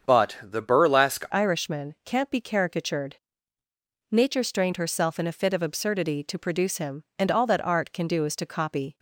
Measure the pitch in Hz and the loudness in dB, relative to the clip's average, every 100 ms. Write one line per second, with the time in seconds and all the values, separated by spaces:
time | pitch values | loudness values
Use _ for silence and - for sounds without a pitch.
0 | - 123 104 - 104 110 110 127 165 135 | 6 4 4 -2 -8 -8 2 4 6 6
1 | 139 - - 196 208 165 - 147 143 - | 4 0 -4 -2 0 -2 -4 -6 -8 -14
2 | - 247 277 254 - 208 180 170 - 151 | -4 -2 0 -4 0 0 0 -2 -4 -4
3 | 139 - _ _ _ _ _ _ _ _ | -6 -12 _ _ _ _ _ _ _ _
4 | _ 214 269 269 233 - 180 185 165 - | _ 2 4 0 -2 0 0 -2 -4 0
5 | 165 - 170 - 190 185 165 - 208 196 | -2 0 -6 -2 0 0 -2 -2 -2 -2
6 | 160 147 143 180 185 165 190 - 147 139 | -2 -2 -6 -6 -4 0 -2 -2 -6 -8
7 | _ - - 220 240 185 - 170 156 - | _ -2 0 2 2 0 2 -2 -2 -4
8 | 165 170 151 - 170 - 156 147 139 _ | -2 0 -2 -4 -8 -4 -4 -4 -6 _